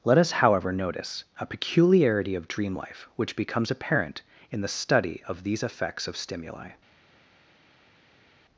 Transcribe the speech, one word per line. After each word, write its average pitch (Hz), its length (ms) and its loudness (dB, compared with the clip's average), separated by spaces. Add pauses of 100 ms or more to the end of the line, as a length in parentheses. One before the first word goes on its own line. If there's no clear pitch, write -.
Let 120 140 6
us, 170 140 4
however, 95 400 4
notice 92 540 -6 (160)
a 131 40 -4
peculiarity 131 880 4
of 85 140 -6
dream 101 260 -4
life - 440 -10
which - 200 -4
becomes 113 360 -2
apparent 107 500 -2 (300)
in 107 100 -6
the 101 60 -4
study 95 580 0
of 90 200 -10
these 104 180 -2
effects - 460 -6
of 87 80 -10
stimuli. - 580 -12 (1800)